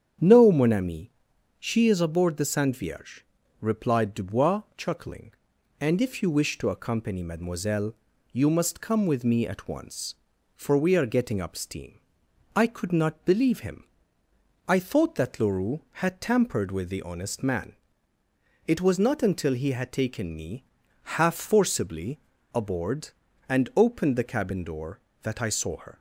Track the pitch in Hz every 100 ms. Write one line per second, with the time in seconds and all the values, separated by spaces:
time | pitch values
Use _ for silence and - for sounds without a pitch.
0 | _ _ 165 240 226 151 120 104 90 82
1 | - _ _ _ _ _ - 226 233 190
2 | 165 170 175 151 147 151 139 131 87 71
3 | - - _ _ _ _ 107 107 123 117
4 | 110 101 95 113 151 208 - - - 160
5 | - - - _ _ _ _ _ 147 180
6 | 254 - 185 147 147 - 104 92 - 113
7 | 110 92 87 82 87 87 98 104 104 -
8 | _ _ _ 113 147 165 170 - - 220
9 | 190 135 120 117 95 95 - 69 - -
10 | - - _ _ _ _ - 143 160 185
11 | 123 123 120 104 82 - - 76 65 -
12 | _ _ _ _ _ - 233 - 185 170
13 | 156 - - 196 269 220 90 67 - _
14 | _ _ _ _ _ _ - 185 185 294
15 | 320 - 123 - 107 95 98 147 _ -
16 | 185 185 - 247 240 113 95 95 92 95
17 | 85 87 98 - 135 120 - _ _ _
18 | _ _ _ _ _ _ - 165 185 185
19 | 220 302 226 - 143 127 139 123 127 -
20 | 131 123 87 78 80 117 _ _ _ _
21 | - - 165 - - 214 180 - 92 80
22 | 92 147 _ _ _ 120 101 87 85 143
23 | - _ _ _ - 131 127 - 233 -
24 | 165 123 113 113 92 95 82 78 78 92
25 | _ _ 110 - 113 - 101 76 - -